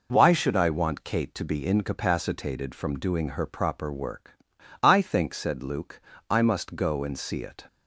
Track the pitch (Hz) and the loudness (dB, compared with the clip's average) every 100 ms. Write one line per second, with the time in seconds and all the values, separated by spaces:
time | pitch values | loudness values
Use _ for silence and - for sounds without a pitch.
0 | _ 123 147 170 139 98 87 78 80 76 | _ 4 6 6 2 2 2 2 -2 -2
1 | - 90 67 - 78 76 71 104 101 - | -4 -4 -4 -6 -4 -2 2 0 0 -2
2 | 104 87 - - 73 65 67 - 76 69 | 0 2 0 -4 -6 -4 -6 -6 -6 -2
3 | 92 87 76 71 78 - 85 - 76 69 | -2 -2 -2 -4 -6 -2 -4 -2 -8 -6
4 | 65 53 - _ _ _ - - 135 196 | -8 -8 -18 _ _ _ -20 2 4 4
5 | 190 98 78 - 82 67 65 71 - - | 4 0 0 -2 -4 -4 -4 -6 -6 -16
6 | - - _ 110 117 98 - 87 87 73 | -20 -20 _ 2 4 2 -4 -2 0 0
7 | 71 67 - 71 53 - - _ | -4 -6 -6 -6 -8 -14 -20 _